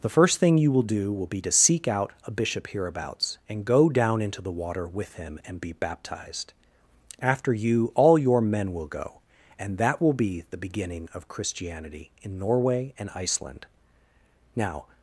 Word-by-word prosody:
The - - -2
first 170 +3 +6
thing 170 -3 +6
you 150 -2 +4
will 130 -1 +4
do 105 -2 -2
will 95 -3 -5
be 100 -2 -7
to - - -6
seek 165 0 +7
out 100 -1 -1
a - - -10
bishop - - -3
hereabouts, - - -5
and 105 0 -8
go 130 +9 +6
down 115 -7 +2
into 100 -2 -5
the 95 0 -7
water 85 +1 -7
with 100 +4 -9
him 80 -3 -13
and 90 -1 -13
be 85 -1 -9
baptized. 80 - -8 0.7
After 130 0 +1
you 115 +1 +1
all 165 +1 +8
your 125 -5 +3
men 105 -4 -1
will 80 -3 -8
go, - - -11 0.4
and 95 0 -7
that 115 +7 +1
will 160 -3 +5
be 95 -10 -3
the 95 - -10
beginning 90 -3 -8
of - - -13
Christianity 80 -3 -8
in 95 -3 -11
Norway 125 +5 0
and 105 -1 -10
Iceland." 90 0 -4 0.9
Now - - -4
105 Hz, 180 wpm, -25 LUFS, 90-125 Hz, 0.9 s, all